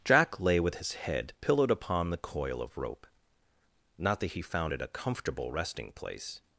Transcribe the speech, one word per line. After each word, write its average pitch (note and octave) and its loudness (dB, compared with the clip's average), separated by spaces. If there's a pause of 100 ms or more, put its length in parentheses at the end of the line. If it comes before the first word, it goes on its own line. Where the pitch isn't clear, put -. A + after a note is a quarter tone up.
Jack D3 6
lay F2+ 6
with E2+ 2
his - -8
head C2+ -4
pillowed C#3+ 4
upon F2 0
the E2+ -2
coil C2+ -4
of A#1+ -8
rope. A#1+ -6 (920)
Not G2 2
that F#2+ -2
he F2+ -6
found D#2+ -2
it C2 -2
a B1+ -4
comfortable C#2 -4
resting D2 -4
place. - -10 (180)